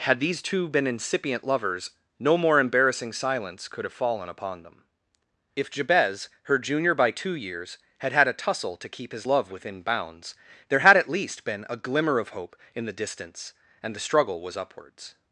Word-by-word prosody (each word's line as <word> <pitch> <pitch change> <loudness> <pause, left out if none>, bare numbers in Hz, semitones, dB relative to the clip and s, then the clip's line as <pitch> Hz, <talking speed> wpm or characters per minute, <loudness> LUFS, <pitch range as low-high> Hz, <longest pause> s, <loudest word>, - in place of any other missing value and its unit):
Had 130 -2 +3
these 155 +4 -1
two 185 -3 -2
been 145 -3 +1
incipient 125 +2 -3
lovers, 115 -9 -2 0.3
no 155 +3 +4
more 160 -4 +5
embarrassing 125 -2 +2
silence 120 -9 -4
could - - -9
have - - -11
fallen 115 -7 -2
upon 90 -1 -10
them. 85 -2 -26 0.7
If - - -3
Jabez, 100 0 +2 0.2
her 140 - +3
junior 150 +7 +1
by - - +4
two 190 -1 -5
years, 90 - -9 0.2
had - - -3
had - - +7
a - - +1
tussle 90 - -4
to - - -13
keep 125 -2 -12
his 115 0 -10
love 130 -6 +1
within 95 0 -12
bounds, 85 -7 -5 0.3
there 135 +7 +3
had 195 0 +13
at 180 - +3
least 190 - -4
been 105 0 -6
a 120 - -6
glimmer 140 +3 0
of 105 - -8
hope 90 - -12 0.2
in 115 -1 -6
the 105 - -6
distance, - - -9 0.3
and 110 -1 -7
the - - -5
struggle 150 - +2
was 90 +1 -10
upwards. - - -13
125 Hz, 190 wpm, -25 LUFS, 100-145 Hz, 0.7 s, had